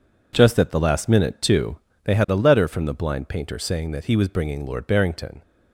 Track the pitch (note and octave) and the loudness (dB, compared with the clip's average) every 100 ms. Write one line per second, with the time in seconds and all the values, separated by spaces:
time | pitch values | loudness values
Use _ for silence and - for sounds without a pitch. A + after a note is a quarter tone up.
0 | _ _ _ - A#2+ - E2 E2 D#2+ D2 | _ _ _ 4 4 6 0 2 0 0
1 | - A2 D2 - - D#2 A1 - _ _ | 2 2 2 -4 0 0 0 -10 _ _
2 | - G#2 G#2 F#2+ C#3 B2+ E2 F#2 D#2 C2+ | -2 0 0 2 4 4 2 -2 -6 -4
3 | D#2+ C#2 C#2 - C#2+ - - F2 D#2+ D2 | -4 -6 -8 -10 -8 -10 -6 -6 -4 -8
4 | - A2 F#2+ - D2+ C#2+ C2+ B1+ - G2+ | -2 0 0 -2 -4 -6 -6 -8 -2 0
5 | F#2 E2 - D2+ _ _ _ | 0 -2 -12 -16 _ _ _